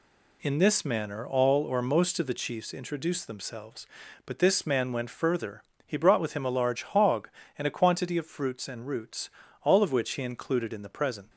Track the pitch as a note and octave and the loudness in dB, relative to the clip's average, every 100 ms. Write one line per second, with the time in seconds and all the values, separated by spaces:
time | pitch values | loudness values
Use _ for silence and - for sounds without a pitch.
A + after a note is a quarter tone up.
0 | _ _ _ _ D3 C#3+ G3 - C#3+ A2+ | _ _ _ _ -2 4 4 4 -2 -2
1 | G#2 G#2 B2 C3 C3 C#3+ D3 B2+ B2 D3+ | -4 -8 -2 4 6 4 2 0 2 2
2 | F3 - C3+ A#2+ - A2+ - - - C#3+ | 2 -2 -4 -4 -4 -8 -8 -12 -8 -4
3 | D#3+ F3 - G#2+ - A2+ A2 - - - | -4 -4 -8 -10 -10 -12 -14 -18 -20 -20
4 | - - - B2 F#3 F#3+ D#3 C3+ B2+ A#2+ | -20 -20 -12 2 2 2 0 0 0 -4
5 | A#2 - E3 F3 G#2+ G#2+ _ _ _ D3 | -6 -2 0 0 -4 -10 _ _ _ 2
6 | E3+ G3+ E3 D3 C3 B2+ B2 A#2+ - G3 | 4 4 0 -2 -2 0 0 -2 -2 2
7 | G3+ A2+ - - - - D3 - F3+ F3 | 4 2 -4 -20 -20 -6 -6 4 4 4
8 | F3 E3+ D#3 - C3+ B2+ - A#2+ B2+ C3 | -2 -4 -4 -4 -4 -4 -10 -10 -6 -6
9 | A2 - - - - _ C#3+ F#3+ F#3+ C3 | -6 -12 -14 -16 -20 _ 4 6 6 2
10 | A2 - B2+ B2 - B2+ A2+ G#2+ G2+ - | 0 -4 -6 -8 0 0 0 -6 -10 -2
11 | C#3+ G#2 G2 | -2 -2 -14